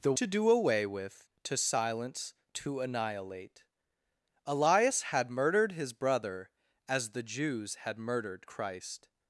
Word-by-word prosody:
The 140 - +3
to 130 - +2
do 210 +3 +2
away 165 - +5
with, 100 -1 -9 0.2
to - - -3
silence, 115 +2 0 0.2
to 140 -2 -5
annihilate. 105 -7 -6 0.8
Elias 175 - +5
had 125 0 0
murdered 190 - +3
his 145 -6 -5
brother, 110 -7 -2 0.4
as 130 -4 0
the 125 +2 -7
Jews 115 -4 -4
had 110 -1 -7
murdered 115 -5 -5
Christ. 90 -2 -8
120 Hz, 130 wpm, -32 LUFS, 105-140 Hz, 0.8 s, away